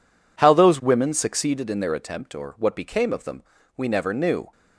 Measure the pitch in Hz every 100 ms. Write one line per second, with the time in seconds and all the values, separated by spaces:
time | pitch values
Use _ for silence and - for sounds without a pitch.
0 | _ _ _ - 151 156 185 147 127 120
1 | 135 151 117 - 151 135 113 101 92 76
2 | - 85 - 76 71 - 107 - 87 214
3 | 233 - - 65 _ _ _ - 131 104
4 | 92 110 175 101 - _ _